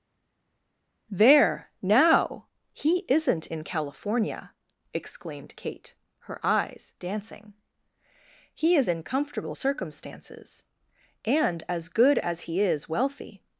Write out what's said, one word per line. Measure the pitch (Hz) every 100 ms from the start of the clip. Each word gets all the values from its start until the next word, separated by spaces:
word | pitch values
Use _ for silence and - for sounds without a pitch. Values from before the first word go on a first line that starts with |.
| _ _ _ _ _ _ _ _ _ _ _
"There, | 180 226 294 185 156 - _
now! | 185 220 330 226 113 - _ _ _
He | - 302 359 -
isn't | 311 294 165 -
in | 160
California," | 156 170 147 - 202 233 202 104 185 _ _ _ _
exclaimed | - - - 165 147 143 -
Kate, | 170 - - _ _ _
her | - -
eyes | 175 208 170 - - _
dancing.' | 208 208 208 - - - _ _ _ _ _ _ _ _ _
He | - 330
is | 349 214
in | 165
comfortable | - 269 285 - 160
circumstances, | - 269 277 165 - 143 156 - - - - _ _ _ _ _ _
and | - 294 240 170 -
as | 175 165
good | - 262 294
as | 170 170
he | - 170
is | 202 151 -
wealthy. | 165 - - - - _